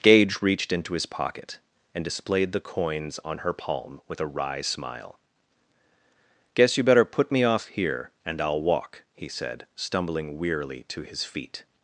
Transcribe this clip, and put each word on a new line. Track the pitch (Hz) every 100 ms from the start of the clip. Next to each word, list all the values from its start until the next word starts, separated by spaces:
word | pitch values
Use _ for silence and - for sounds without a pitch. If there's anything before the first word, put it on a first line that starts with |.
Gage | 110 110 101 -
reached | 98 98 -
into | 87 82
his | 85
pocket, | - - 69 - - - _ _ _
and | 87
displayed | 80 - - 95 95
the | 98
coins | - - 85 78 76 -
on | 78 78
her | 90
palm | 85 - 69 60 69 _
with | 82
a |
wry | 78 71 69 67
smile. | 69 - 64 60 50 - _ _ _ _ _ _ _ _ _ _ _ _ _
"Guess | - 123 -
you |
better | 127 120
put | 110 - 139
me | 135
off | 120 113 -
here, | - 85 64 - _
and | 82 80
I'll | 78 76
walk," | 80 78 - - _
he | - 73
said, | - 62 62 - -
stumbling | - 95 87 80 76 73
wearily | 85 78 69 65 -
to | -
his | - -
feet. | - - 64 - - _